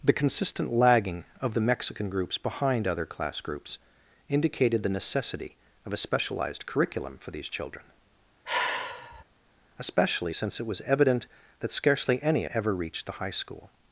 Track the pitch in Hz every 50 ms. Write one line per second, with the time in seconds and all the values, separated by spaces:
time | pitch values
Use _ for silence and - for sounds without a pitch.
0 | - 143 143 - 147 139 - - 196 - - - 160 131 120 117 123 123 123 117
1 | 101 95 87 87 - - - - - 120 107 120 110 120 123 - - - - -
2 | 107 98 95 95 90 - - - - 117 - - 143 135 127 117 104 95 87 82
3 | 82 - - - 80 73 73 - - - 76 71 - - - - _ _ _ _
4 | _ _ _ _ _ - 143 147 147 151 - - 131 117 117 110 101 101 98 98
5 | - - - 139 123 - - 76 71 - - _ _ _ _ _ _ 107 98 -
6 | - - - 127 - - - 90 71 76 73 - - - - 135 165 - - -
7 | 67 69 67 65 - 98 82 78 71 - - - 78 71 - - - - - _
8 | _ _ _ _ _ _ _ _ _ - - - - - - - - - - -
9 | - - - - - _ _ _ _ _ _ _ _ _ _ - 123 - - -
10 | 185 185 - - 90 85 80 - 107 101 - - 117 113 98 - - 120 135 139
11 | 143 135 123 120 - - - - - - _ _ - 117 - - - 143 139 -
12 | - - 123 127 147 151 160 120 85 - - 113 104 107 98 90 85 82 - -
13 | - - - - 95 98 - - - - - 80 85 95 _ _ _ _